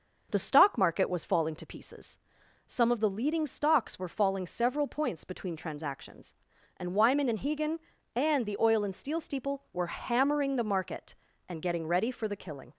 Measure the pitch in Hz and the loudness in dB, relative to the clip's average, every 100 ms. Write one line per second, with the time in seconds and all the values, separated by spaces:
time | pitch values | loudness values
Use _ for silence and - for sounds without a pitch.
0 | _ _ _ 196 - 277 403 - 180 165 | _ _ _ -2 4 6 6 6 2 2
1 | 175 175 - 175 156 160 156 - - - | 0 0 0 0 0 -4 -10 -12 -12 -10
2 | - - _ _ _ _ _ - 233 233 | -10 -12 _ _ _ _ _ 0 2 4
3 | 208 196 269 320 302 - 294 302 - - | 0 0 0 0 -2 0 2 2 2 -8
4 | 185 - 196 190 180 - 240 269 285 - | -6 0 2 2 -4 0 0 2 -2 0
5 | 294 165 - 180 180 160 165 147 156 135 | -2 -2 -8 -6 -6 -4 -6 -4 -6 -6
6 | - - - - _ _ _ _ 180 190 | -12 -14 -16 -16 _ _ _ _ -2 4
7 | 226 285 269 220 170 302 302 320 _ _ | 4 4 2 0 -2 -2 -2 -4 _ _
8 | _ 240 311 294 214 202 226 220 202 185 | _ -2 0 0 0 2 2 4 0 -4
9 | 269 320 - 269 277 277 _ 175 175 - | -4 -4 -2 -4 -4 -6 _ -4 -4 -4
10 | - 240 285 294 277 262 220 196 185 147 | -2 2 2 2 0 0 2 0 0 -8
11 | - - _ _ - 165 175 170 160 180 | -8 -20 _ _ -8 -4 0 -2 0 0
12 | 226 - 214 202 - 139 135 | 0 -2 -4 -4 -6 -8 -10